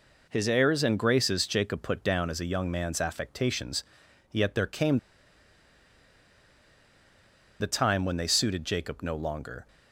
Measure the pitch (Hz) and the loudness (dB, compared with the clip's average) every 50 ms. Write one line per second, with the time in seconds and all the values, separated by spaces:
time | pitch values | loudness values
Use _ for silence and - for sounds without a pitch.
0 | _ _ _ _ _ _ - 117 101 117 117 123 131 143 160 143 143 117 110 101 | _ _ _ _ _ _ -2 0 0 2 4 4 4 4 4 2 2 2 2 4
1 | 110 117 123 131 120 - 95 92 - - - 104 101 - - 78 - - 98 - | 4 4 4 4 4 2 0 -2 -2 0 0 0 0 0 -4 -6 -2 -4 -4 0
2 | _ 101 95 90 87 85 78 82 87 87 92 92 92 87 87 87 87 85 82 - | _ 0 2 2 0 -2 -2 -4 -4 -2 -2 -2 -2 -2 -2 -2 -2 -4 -2 -2
3 | 87 82 - - 78 - _ - 127 123 - - - 62 - - - _ - - | -4 -4 -4 -8 -10 -10 _ -2 -2 -2 -2 -2 -6 -6 -8 -8 -8 _ -20 -20
4 | - _ _ _ _ _ - 110 104 101 - 104 95 - - - 151 156 143 117 | -20 _ _ _ _ _ 0 0 0 0 0 -2 -4 -4 -2 -2 2 2 2 2
5 | _ _ _ _ _ _ _ _ _ _ _ _ _ _ _ _ _ _ _ _ | _ _ _ _ _ _ _ _ _ _ _ _ _ _ _ _ _ _ _ _
6 | _ _ _ _ _ _ _ _ _ _ _ _ _ _ _ _ _ _ _ _ | _ _ _ _ _ _ _ _ _ _ _ _ _ _ _ _ _ _ _ _
7 | _ _ _ _ _ _ _ _ _ _ _ _ 107 98 - - 131 110 98 95 | _ _ _ _ _ _ _ _ _ _ _ _ -4 -4 0 2 2 4 4 4
8 | 92 92 87 85 85 85 - - - 110 92 87 80 - 101 87 82 - 73 - | 2 0 0 -2 0 0 2 2 2 2 0 -2 -2 -2 -4 -4 -4 -6 -10 -6
9 | - 85 80 76 78 78 76 78 71 - 64 64 - _ _ _ _ _ | -6 -6 -4 -2 -4 -4 -4 -6 -8 -12 -14 -14 -16 _ _ _ _ _